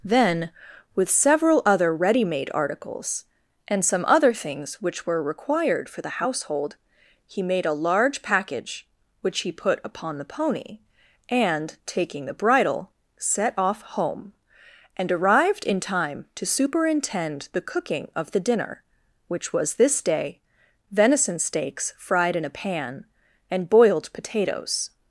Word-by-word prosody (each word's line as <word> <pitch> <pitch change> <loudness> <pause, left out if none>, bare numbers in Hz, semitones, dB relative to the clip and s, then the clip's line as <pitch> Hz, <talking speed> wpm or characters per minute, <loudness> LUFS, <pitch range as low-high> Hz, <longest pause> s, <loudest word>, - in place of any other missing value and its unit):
Then, 195 -7 +3 0.4
with 190 -2 +1
several 315 +2 +6
other 180 -5 +4
ready 215 +8 +3
made 170 - -4
articles, - - -4 0.4
and 200 -3 +1
some 185 -3 +2
other 275 -6 +6
things 145 -8 -8
which 175 -1 -4
were 165 -2 -1
required 295 - -1
for - - -11
the - - -7
household, 150 - -3 0.5
he 200 - -6
made 185 -1 -1
a 160 - +1
large 185 - +2
package, 195 -2 -2 0.3
which - - -1
he - - -5
put - - -1
upon 160 -2 -9
the 140 - -9
pony, 290 -8 -4 0.5
and, 175 -11 0
taking 155 -6 -4
the - - -7
bridle, 245 +6 +2 0.3
set 220 +5 +1
off 190 +2 0
home, 205 -6 -5 0.6
and 185 -1 -2
arrived 270 - +4
in 200 -3 0
time 175 -5 -3
to 195 - -7
superintend 275 - 0
the 180 - -2
cooking 355 - -5
of - - -5
the 205 - +1
dinner, 235 +5 -2 0.4
which - - -6
was - - 0
this 265 +4 +5
day - - -2 0.5
venison 215 - +4
steaks - - -2
fried 175 -2 +1
in 170 - -2
a 145 - -5
pan, 165 - -6 0.4
and 185 -2 -3
boiled 220 -8 +6
potatoes. 205 -5 -3
195 Hz, 140 wpm, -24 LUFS, 170-250 Hz, 0.6 s, several